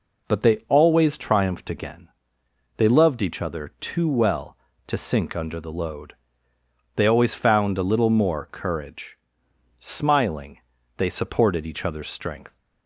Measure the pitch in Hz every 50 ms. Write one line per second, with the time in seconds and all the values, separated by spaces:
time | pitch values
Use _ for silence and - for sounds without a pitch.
0 | _ _ _ _ _ _ 110 101 - 117 110 110 _ _ 135 143 160 170 160 165
1 | 160 151 - - - - 110 101 98 92 90 - _ - 85 - - - - 82
2 | 85 _ _ _ _ _ _ _ _ _ _ _ _ _ _ - 110 107 120 147
3 | 160 160 131 107 104 87 - - - 80 92 80 76 - _ _ - - - 170
4 | 170 156 139 120 113 104 85 71 - - - _ _ _ _ _ _ - - 107
5 | - - - 113 87 78 - 85 80 80 80 82 80 82 80 85 85 80 78 73
6 | 76 78 - _ _ _ _ _ _ _ _ _ _ _ _ _ _ _ _ -
7 | 104 107 113 120 120 113 - - - 117 107 107 104 101 95 95 90 92 107 113
8 | 117 113 113 110 104 92 80 76 69 _ - - - 92 85 78 71 71 73 -
9 | - - - _ _ _ _ _ _ _ _ _ _ _ _ _ - - - -
10 | 143 151 147 143 127 98 80 73 71 73 71 _ _ _ _ _ _ _ _ -
11 | 98 90 - - 95 - - - 117 104 87 82 78 80 76 - - 87 76 78
12 | 76 - - - - 87 73 - - - _ _ _ _ _ _ _